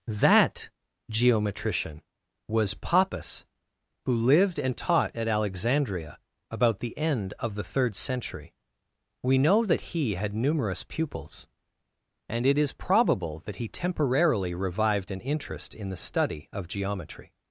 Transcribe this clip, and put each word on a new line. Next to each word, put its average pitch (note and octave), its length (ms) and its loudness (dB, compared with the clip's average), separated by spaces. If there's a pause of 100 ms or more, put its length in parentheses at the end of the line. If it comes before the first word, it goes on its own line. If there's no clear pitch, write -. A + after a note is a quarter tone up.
That! C#3 600 2 (400)
geometrician G#2+ 920 0 (460)
was A2 260 2
Pappus - 720 0 (600)
who B2+ 100 2
lived D3 420 4
and C3 180 -2
taught C#3 400 2
at A2+ 120 -2
Alexandria G#2+ 920 0 (320)
about A2+ 300 2
the A#2 180 -6
end C3 420 -2
of G#2+ 160 -4
the G2+ 80 -4
third B2 320 0
century. F#2+ 580 -4 (720)
We C3 140 4
know F3 280 4
that F3+ 160 0
he C3 340 -2
had G#2 180 -2
numerous A#2 500 0
pupils, - 640 -6 (800)
and A#2+ 180 -2
it C#3 120 4
is D3 160 0
probable A2 720 0
that G2+ 120 -8
he A#2 100 -4
temporarily C3 880 0
revived G2 560 0
an F#2+ 100 -4
interest - 540 -4
in G2 140 -4
the F#2+ 80 -2
study G2+ 540 -2
of G2 160 -6
geometry. G2 640 -4 (180)